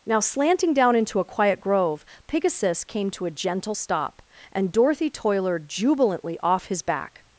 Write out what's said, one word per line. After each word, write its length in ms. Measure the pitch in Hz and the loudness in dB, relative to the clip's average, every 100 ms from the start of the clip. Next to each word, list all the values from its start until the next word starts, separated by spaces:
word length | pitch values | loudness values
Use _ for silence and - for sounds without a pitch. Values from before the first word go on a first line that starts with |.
Now, 140 | - 220 | 0 0
slanting 540 | 208 262 294 359 330 | 0 0 2 2 2
down 220 | 269 247 | 4 4
into 240 | 233 214 202 | 4 2 -2
a 60 | |
quiet 360 | 180 - 208 185 | -2 0 2 2
grove, 440 | 190 196 175 151 - - - | 0 2 2 -2 -10 -20 -4
Pigasus 560 | 311 359 - 196 170 | -2 -2 -2 -2 -2
came 260 | - 208 196 | -6 -4 -4
to 140 | - | -4
a 60 | 175 | -8
gentle 440 | 151 185 185 214 | -4 -4 -4 -6
stop 480 | 208 - 170 147 - _ - - | -8 -4 -2 -4 -10 _ -20 -8
and 200 | - 190 | -4 0
Dorothy 380 | 220 262 302 311 | 4 4 2 -4
toiler 500 | - 214 196 185 170 | -2 0 0 0 -4
jubilantly 800 | 151 - 240 285 240 175 170 165 | -6 -2 0 4 2 0 -6 -4
off 260 | 170 180 - | 0 0 -2
his 140 | 190 | -6
back. 420 | - 147 - - _ | -2 -4 -6 -18 _